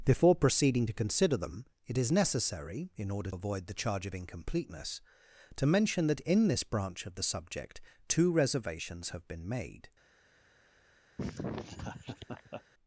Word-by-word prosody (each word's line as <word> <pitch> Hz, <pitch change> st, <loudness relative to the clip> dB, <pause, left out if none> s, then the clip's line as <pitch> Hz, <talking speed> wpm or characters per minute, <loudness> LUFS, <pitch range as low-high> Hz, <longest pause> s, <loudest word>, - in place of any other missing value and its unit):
Before 165 Hz, +7 st, +8 dB
proceeding 135 Hz, -6 st, +4 dB
to 110 Hz, -, -3 dB
consider 115 Hz, -, +2 dB
them 100 Hz, -, -9 dB, 0.2 s
it 125 Hz, +1 st, -3 dB
is 125 Hz, +3 st, +2 dB
necessary, 175 Hz, -, +1 dB
in 100 Hz, -2 st, -6 dB
order 100 Hz, -1 st, -5 dB
avoid 95 Hz, 0 st, -6 dB
the 105 Hz, -, -10 dB
charge 100 Hz, -3 st, -2 dB
of 95 Hz, -, -11 dB
incompleteness, 90 Hz, -, -7 dB, 0.5 s
to 135 Hz, -, +1 dB
mention 185 Hz, -2 st, +4 dB
that 150 Hz, -, +1 dB
in 205 Hz, +6 st, +5 dB
this -, -, +2 dB
branch 95 Hz, -5 st, -4 dB
of -, -, -12 dB
the -, -, -5 dB
subject -, -, -4 dB, 0.3 s
two 170 Hz, +2 st, +5 dB
reservations 90 Hz, -, 0 dB
have 90 Hz, 0 st, -12 dB
been 85 Hz, +3 st, -11 dB
made. 125 Hz, 0 st, -7 dB
120 Hz, 135 wpm, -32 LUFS, 95-160 Hz, 0.5 s, Before